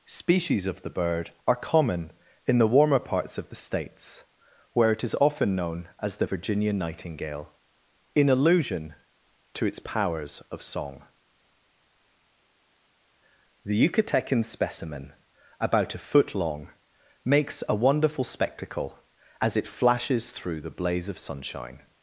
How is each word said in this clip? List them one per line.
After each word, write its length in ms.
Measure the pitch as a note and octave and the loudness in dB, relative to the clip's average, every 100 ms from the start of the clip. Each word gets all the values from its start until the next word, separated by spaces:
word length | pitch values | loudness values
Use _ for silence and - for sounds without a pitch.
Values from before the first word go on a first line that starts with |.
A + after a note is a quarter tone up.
Species 600 | - - - F#3 - A2+ | 0 0 4 2 4 0
of 160 | F#2+ F2+ | 0 -4
the 80 | - | -6
bird 420 | - E2+ E2+ E2+ _ - | -2 0 -2 -4 _ 0
are 80 | |
common 560 | B2 - E3 C3+ F2 D#2+ - _ _ - | 0 4 4 4 -2 -6 -14 _ _ 0
in 100 | A#2+ | 4
the 100 | A2+ | 6
warmer 320 | B2+ D3+ C3+ | 6 4 2
parts 380 | - F#2 - - | 0 -2 0 -4
of 120 | F2 | -4
the 60 | |
States, 720 | - - F2+ D2+ - - - - _ _ _ _ | -2 -2 -2 -6 -4 -4 -4 -10 _ _ _ _
where 180 | A#2+ A2+ | 2 2
it 120 | A2 | 2
is 120 | A#2 - | -2 2
often 340 | D3 - A2 | 2 2 0
known 340 | F#2+ E2+ E2+ E2+ - | 0 -2 -6 -10 -8
as 160 | G#2 - | -6 -2
the 100 | |
Virginia 480 | F#2+ F#2 - G#2 G#2 | -2 -2 -2 0 0
Nightingale, 760 | G2+ E2 E2+ F2 D#2 D#2 D2 D2+ _ _ _ _ _ _ | 0 -4 -6 -10 -8 -8 -8 -10 _ _ _ _ _ _
in 140 | - C#3+ | 2 4
allusion 680 | C3 D#3 F3 - F2 D#2 - _ _ _ _ _ | 4 4 4 2 -4 -6 -14 _ _ _ _ _
to 120 | - | -4
its 140 | G#2 - | -2 -2
powers 600 | - A2+ G2 E2 D2 - - | -4 -2 0 -2 -6 -8 -8
of 120 | - | -6
song. 420 | - F2+ C#2+ C#2 - _ _ _ _ _ _ _ _ _ _ _ _ _ _ _ _ _ _ _ _ _ _ _ _ _ | -4 -4 -6 -12 -20 _ _ _ _ _ _ _ _ _ _ _ _ _ _ _ _ _ _ _ _ _ _ _ _ _
The 240 | G2+ G#2 D#3 | -4 2 2
Yucatecan 560 | - G#3 C3+ - A#2+ | 2 2 -2 0 0
specimen, 680 | A2+ - F#2 - E2 C#2+ C#2 - _ _ _ _ | 2 0 0 -2 -2 -10 -12 -18 _ _ _ _
about 320 | A2 A2+ F#2 | 0 2 0
a 60 | - | -6
foot 340 | - D3 C#3 | 2 4 4
long, 380 | G2+ E2 D2 D2+ _ _ _ _ _ | 0 -2 -4 -10 _ _ _ _ _
makes 380 | B2 C#3+ D3+ - - | 0 2 2 -2 0
a 60 | |
wonderful 500 | G#2+ B2 D3+ D3+ - | 2 2 4 0 0
spectacle 760 | B2 - - - - - C#2 - _ _ _ _ | -4 -2 -4 -4 -8 -6 -8 -10 _ _ _ _
as 160 | A2 A2 | 0 0
it 100 | - | -2
flashes 640 | - B2 A#2+ - B2 - | 2 2 2 0 0 0
through 300 | - F2+ D#2+ | -4 -6 -6
the 100 | D2+ | -8
blaze 380 | - F2 F2+ F2+ | -4 -2 -2 -4
of 100 | F2+ | -4
sunshine. 600 | - C#2+ - C#2+ A#1+ C2 _ _ | -6 -6 -8 -8 -12 -16 _ _